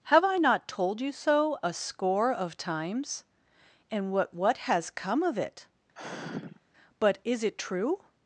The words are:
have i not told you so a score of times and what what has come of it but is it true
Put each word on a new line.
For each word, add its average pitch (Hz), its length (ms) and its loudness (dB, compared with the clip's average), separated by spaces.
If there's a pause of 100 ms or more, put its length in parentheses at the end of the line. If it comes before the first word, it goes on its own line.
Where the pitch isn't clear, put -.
have 320 180 8
i 381 140 2
not 294 300 4
told 202 320 -2
you 269 120 -4
so 294 500 2
a 175 120 -2
score 202 600 0
of 180 240 -4
times 180 680 -6 (680)
and 196 200 -2
what 190 220 0
what 190 320 2
has 185 240 0
come 220 320 -2
of 339 160 0
it - 300 -6 (1300)
but 202 260 2
is 233 200 -2
it 208 120 -2
true 220 440 -4 (260)